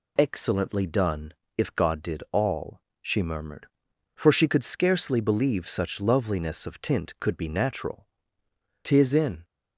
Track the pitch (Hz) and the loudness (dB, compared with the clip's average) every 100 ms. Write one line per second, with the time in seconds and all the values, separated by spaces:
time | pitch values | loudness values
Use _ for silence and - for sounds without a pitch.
0 | _ - 147 - - 98 95 101 95 101 | _ 0 2 2 0 0 0 -2 -2 0
1 | 90 76 78 _ _ - 104 - 82 80 | 0 -2 -10 _ _ -4 -2 2 0 0
2 | 85 78 - 101 107 78 - - _ _ | -6 -8 -2 0 0 -2 -8 -16 _ _
3 | - 107 85 80 78 73 - _ _ _ | -4 -2 -2 -4 -8 -12 -18 _ _ _
4 | _ - 160 - 151 - - - 180 185 | _ 4 4 6 2 2 0 0 0 0
5 | - 123 107 107 135 101 85 - 87 - | 0 0 0 0 0 -2 -4 -4 -4 -2
6 | 101 131 110 95 80 - - - - 123 | 2 2 0 -2 -2 -2 -2 -4 -2 -2
7 | 82 - - 90 78 85 127 - - - | -2 -4 -4 -2 -4 -2 -2 -4 -8 -10
8 | _ _ _ _ _ _ _ _ - 139 | _ _ _ _ _ _ _ _ 2 4
9 | 131 147 147 82 - _ _ | 6 4 0 -6 -16 _ _